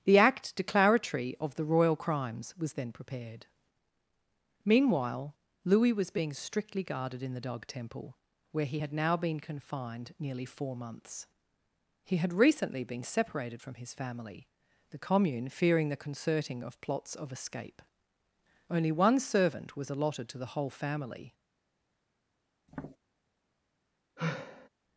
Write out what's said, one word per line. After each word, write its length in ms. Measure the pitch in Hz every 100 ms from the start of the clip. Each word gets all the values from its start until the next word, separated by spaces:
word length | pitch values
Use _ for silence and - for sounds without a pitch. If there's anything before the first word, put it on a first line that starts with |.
The 140 | - 196
act 380 | 226 269 -
declaratory 800 | - 180 208 196 226 - 135 123 -
of 160 | 151
the 100 | 127
Royal 300 | 151 165 165
crimes 600 | 156 - 151 123 117 - 185
was 160 | 160
then 180 | - 120
prepared. 540 | - - 131 117 117 - _ _ _ _ _ _ _ _ _ _ _
Meanwhile 680 | 202 233 277 160 120 123 147 - _ _
Louis 300 | 175 208 240
was 160 | 208 180
being 240 | 175 156
strictly 480 | 139 - 214 208 190
guarded 400 | 175 135 131 127
in 120 | 131
the' 80 | 127
dog 260 | 127 120 -
Temple," 500 | 123 117 131 127 - _ _ _
where 140 | 156
he 140 | 143 151
had 160 | 147
now 220 | 151 156 170
been 240 | 170 156
confined 760 | - 147 - 139 120 117 120 -
nearly 280 | 147 127 127
four 280 | - 139 123
months. 500 | 117 113 - - - _ _ _ _ _ _ _
He 120 | - 185
had 160 | 180
recently 500 | 175 277 302 165 131
been 220 | 117 123
separated 580 | 120 - 226 151 120 117
from 140 | -
his 200 | 117 123
family, 540 | - 127 120 110 90 - _ _ _ _
the 60 | 147
Commune 520 | - 196 185 120 131
fearing 380 | - 175 165 151
the 80 | 143
concerting 640 | 147 139 - 156 143 123
of 180 | 120 -
plots 360 | - 139 - -
of 160 | 147
escape. 500 | 127 - 123 110 - _ _ _ _ _ _ _ _ _
Only 220 | 175 160
one 280 | 156 202 269
servant 580 | - 202 180 - - -
was 120 | 139
allotted 380 | 139 151 139 117
to 80 | 123
the 100 | 123
whole 220 | 151 139
family. 680 | - 143 147 123 - 127 _ _ _ _ _ _ _ _ _ _ _ _ _ _ - - - _ _ _ _ _ _ _ _ _ _ _ - 165 - - - - _ _